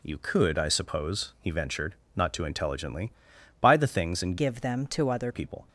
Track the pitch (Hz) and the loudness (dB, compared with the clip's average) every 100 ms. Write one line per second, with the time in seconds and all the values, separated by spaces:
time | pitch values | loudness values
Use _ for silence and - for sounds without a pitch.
0 | 78 76 - 196 90 78 76 - - 80 | -8 -8 0 4 4 4 0 0 -2 -4
1 | 76 101 - - - 80 69 - 78 - | -2 -4 -6 -6 -4 -4 -4 -4 -6 -8
2 | _ - 87 - 78 - 78 69 78 65 | _ -2 -2 0 -4 -2 -2 -2 -6 -6
3 | 107 - - - - - 120 156 143 - | -8 -10 -20 -20 -20 4 6 8 4 0
4 | 82 87 90 90 90 117 127 123 139 - | 0 0 -2 0 -2 -2 -4 -4 -4 0
5 | 135 123 123 - - - - | 0 0 -4 -6 -8 -10 -14